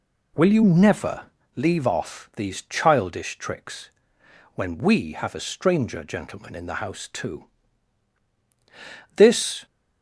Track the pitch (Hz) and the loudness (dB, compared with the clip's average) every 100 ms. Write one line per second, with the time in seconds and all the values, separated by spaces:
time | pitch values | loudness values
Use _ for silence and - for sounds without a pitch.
0 | _ _ _ - 185 214 214 170 208 - | _ _ _ 0 4 6 6 8 6 4
1 | - - - _ _ - 156 175 127 80 | -2 -8 -14 _ _ -2 -2 0 0 -2
2 | - - - - 101 92 _ - 160 139 | -4 -16 -18 -8 -8 -8 _ 0 4 4
3 | 92 90 - - - - - - - _ | 0 -8 -10 -12 -10 -12 -12 -18 -18 _
4 | _ _ _ - _ - 92 85 165 208 | _ _ _ -20 _ -8 -6 -2 0 0
5 | 82 76 104 - - - 185 175 117 85 | -2 -8 -8 -8 -12 -2 0 0 -2 -6
6 | 78 90 73 - - 87 87 82 101 - | -10 -10 -10 -16 -16 -14 -10 -8 -10 -12
7 | - - 110 73 _ _ _ _ _ _ | -14 -10 -10 -10 _ _ _ _ _ _
8 | _ _ _ _ _ _ _ - - - | _ _ _ _ _ _ _ -20 -20 -20
9 | _ - 220 - - - - _ _ _ | _ 6 6 6 -4 -8 -16 _ _ _